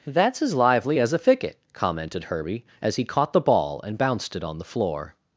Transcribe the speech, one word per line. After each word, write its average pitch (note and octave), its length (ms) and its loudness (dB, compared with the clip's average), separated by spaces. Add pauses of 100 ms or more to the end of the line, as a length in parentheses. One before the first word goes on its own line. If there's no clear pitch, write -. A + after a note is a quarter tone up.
"That's F3+ 360 0
as B3+ 140 0
lively B2 440 4
as A#2+ 140 2
a E3 60 0
thicket," B3+ 400 2 (160)
commented E2 520 -4
Herbie, F2 400 -6 (140)
as - 160 -2
he B2+ 80 -2
caught C#3 280 -2
the F#3 80 4
ball D2 420 0
and G#2+ 160 -8
bounced C3 380 -2
it F2 80 -6
on D#2+ 140 -8
the E2+ 60 -10
floor. D#2 520 -4 (200)